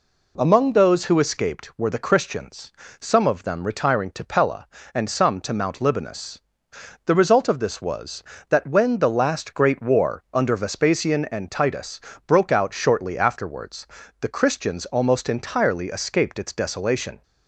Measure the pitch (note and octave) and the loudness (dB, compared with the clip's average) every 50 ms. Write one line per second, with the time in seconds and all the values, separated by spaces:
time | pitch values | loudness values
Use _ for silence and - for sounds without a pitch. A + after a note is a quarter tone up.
0 | _ _ _ _ _ _ _ - - E3 G3 A#3+ C4+ C4+ A3+ G#3+ G3 F3+ F3+ F3+ | _ _ _ _ _ _ _ 0 4 6 6 6 4 4 4 6 6 6 4 2
1 | - - F3 D#3+ D3 - - - A2 F2 D2+ - - - _ - A2+ A2 F2+ A#2 | 2 2 2 2 2 0 -2 -4 -4 -4 -4 -6 -14 -20 _ -4 -4 -2 -2 -4
2 | - - F#3+ F3+ - - - F2 C2+ B1+ - - - - _ _ - - - _ | 2 2 2 2 2 -2 -10 -10 -10 -12 -18 -20 -20 -20 _ _ -20 -20 -20 _
3 | - - - A#3 G#3+ C#3+ G#2 E2+ - G2 F2 E2+ F2 G2+ - - - C#3 C3 G#2+ | -4 2 2 2 4 2 0 -2 -4 -6 -6 -4 -4 -6 -4 0 0 0 2 0
4 | F#2+ F#2+ _ - - _ - F#3 D3+ F#2 A#1+ G#1 - _ _ - - - _ B2+ | -2 -6 _ -12 -12 _ 2 2 2 2 0 -8 -14 _ _ -20 -20 -6 _ -4
5 | A2 G#2 - - F#3+ D3+ G2+ F#2 - - A#2+ G#2 G2 F#2+ F2+ - B2 C#3 B2+ G#2 | -4 -2 0 2 2 2 2 -2 -6 -6 -4 -2 -4 -4 -4 0 -2 0 0 0
6 | D2+ A1+ - - - - - - _ _ _ _ _ _ - - - - - _ | -6 -8 -12 -14 -16 -16 -18 -20 _ _ _ _ _ _ -20 -20 -20 -20 -20 _
7 | _ - E3 F3+ F#3+ F3 A3 B3+ C4 - F#3 C3 A#2 F#2+ - - F#2+ F2 C#2+ A1 | _ 0 2 2 6 6 4 4 4 2 -2 0 -2 -6 -6 -6 -6 -6 -6 -6
8 | A#1+ - - - _ - - - - _ D#3 D3 - C#3 C#3 G3 A#3 B3 B3 G#3 | -10 -14 -16 -16 _ -20 -20 -20 -2 _ 0 0 0 2 2 2 2 2 0 2
9 | D3+ B2 A2+ A#2+ B2 D3 E3 - - - _ - C#3 C#3 C3+ - A#2 A#2+ C3 A2+ | 0 0 2 2 0 0 -2 -6 -10 -10 _ 2 2 2 2 0 0 2 2 2
10 | F2 C2+ G#1+ - _ _ - B2+ C3 A#2+ A#2+ G2 G#2 G2 - - D3 D#3 E3 D#3 | 2 0 -2 -8 _ _ -2 0 0 0 0 -2 -2 -6 -2 0 2 2 2 0
11 | - D#3+ D3+ D3 D3+ - A#2 G#2+ F#2+ - - - D3 C#3 - C2+ - - - - | 0 -2 0 0 -2 -4 -6 -8 -8 -8 -2 -2 -2 -2 -2 -6 -12 -14 -16 -18
12 | - - - - _ - D3+ F#3 F#3+ - C3+ G#2+ G2 G2 - - - C#3 A#2 - | -18 -20 -20 -20 _ 4 4 4 6 4 2 2 2 0 -4 0 2 2 2 2
13 | F#2 F#2 E2+ C#2 F#2+ A#2+ - - G#2 E2 C#2+ C2+ - - - - - _ - - | 0 -6 -2 0 0 0 0 -2 -10 -10 -10 -12 -12 -14 -16 -18 -18 _ -20 -20
14 | - - _ _ - - - - - C#4 - - - G#2+ F2 F2 - - - B2 | -20 -20 _ _ -6 -6 0 2 2 2 2 0 -4 -4 -4 -4 -10 -4 -2 0
15 | B2+ B2+ B2+ B2+ - - A#2+ A#2+ - - - B3+ A3 C3 F#2+ F2 F2 - - G2 | 2 2 2 2 0 -4 -4 -4 -6 -6 -2 0 0 0 0 -2 -6 -6 -6 -8
16 | - - - F3+ C#3 G2 - - F#2+ - - - G2 D#2+ - F#2+ F#2 A2 B2+ B2 | -8 -2 0 0 0 0 -4 -10 -10 -8 -6 -6 -4 -4 -4 -4 -2 -2 -2 -2
17 | - - B1 - _ _ _ _ _ | -4 -10 -12 -16 _ _ _ _ _